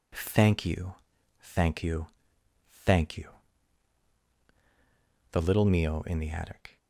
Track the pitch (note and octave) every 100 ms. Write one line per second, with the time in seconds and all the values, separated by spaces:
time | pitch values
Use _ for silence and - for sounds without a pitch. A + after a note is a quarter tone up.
0 | _ - - - A#2+ G2+ F2+ F2 F2+ -
1 | _ _ _ _ - - E2+ E2 E2+ D#2+
2 | D#2+ _ _ _ _ _ _ - - F#2
3 | D#2+ - - - _ _ _ _ _ _
4 | _ _ _ _ _ _ _ _ _ _
5 | _ _ _ F2+ E2 G2+ G#2 F2+ D#2+ D#2
6 | - E2 D#2 E2 D#2+ - - _